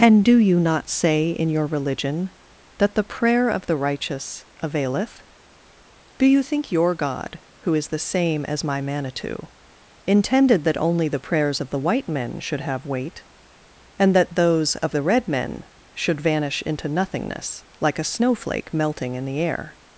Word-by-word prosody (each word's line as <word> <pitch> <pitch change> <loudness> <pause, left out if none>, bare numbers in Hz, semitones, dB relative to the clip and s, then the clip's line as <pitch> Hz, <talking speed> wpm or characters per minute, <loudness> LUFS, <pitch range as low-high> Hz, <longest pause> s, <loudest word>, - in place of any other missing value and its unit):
And 215 -3 +9
do 240 0 +8
you 190 -6 +6
not 160 -2 +1
say 155 -1 +2
in 165 -1 -1
your 155 -1 0
religion 145 +4 -3 0.5
that 205 0 +2
the 215 - +2
prayer 235 +3 +2
of 190 - -3
the 165 - +1
righteous 140 0 -4
availeth? 150 - -3 1.0
Do 265 - +4
you 270 +1 +7
think 295 -1 -3
your 175 +1 +3
God, 145 -5 -5 0.2
who 165 -4 0
is 155 -1 -1
the 155 - -3
same 165 -3 0
as 150 0 -3
my 140 -2 -2
Manitou, 140 -2 -6 0.6
intended 205 - +5
that 160 0 +2
only 165 0 +1
the 145 -2 -2
prayers 145 -3 0
of 140 - -6
the 140 - -3
white 180 - 0
men 135 -6 -4
should 145 -3 -4
have 135 +2 -5
weight, 135 +5 -6 0.7
and 195 -1 +5
that 180 -1 +4
those 165 -3 +3
of 160 -1 -3
the 145 -1 0
red 230 - +2
men - - -3 0.3
should 165 -4 -1
vanish 150 -3 0
into 155 0 -4
nothingness 185 +6 -4 0.2
like - - +1
a - - -2
snowflake 235 -5 -1
melting 150 -5 -2
in 130 +1 -6
the 135 +3 -3
air? 165 -2 -4
160 Hz, 170 wpm, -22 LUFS, 145-190 Hz, 1.0 s, And